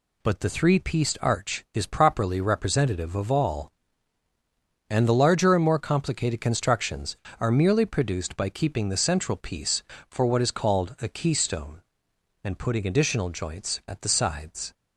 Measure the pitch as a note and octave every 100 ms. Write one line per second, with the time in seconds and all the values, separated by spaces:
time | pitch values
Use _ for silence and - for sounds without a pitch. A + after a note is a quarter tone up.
0 | _ _ - G2 - - E3 F#3 - E3
1 | D3 - C3 G2 - - _ A2 - -
2 | D#3 - F#2+ F#2 F#2+ G#2 G2 C3+ C#3 F2
3 | E2 G2 G2+ C#3 B2 D2 D2+ _ _ _
4 | _ _ _ _ _ _ _ _ _ A2
5 | A#2 A#2+ D3 F3 F#3 F3+ D#3+ D#3 - D3
6 | C#3+ - B2 A#2 A#2+ A2+ - A#2+ - C#2+
7 | C#2+ - - - A2+ B2 F3 G#3+ G#3+ -
8 | A2 F#2 - - G2 - D#3 B2+ G2+ F#2+
9 | - F#3 - G2 - D#2 C#2+ - _ -
10 | - - B2 A#2+ B2 - A2 G2 F2+ -
11 | A2 - E3+ D3+ - E2 D2 D#2 _ _
12 | _ _ _ _ G2+ F#2 B2 A2+ G2 F#2
13 | D#3 A#2+ F2+ E2+ D#2+ E2+ - - - F#2
14 | - - G#2+ D2+ D#2 - - _ _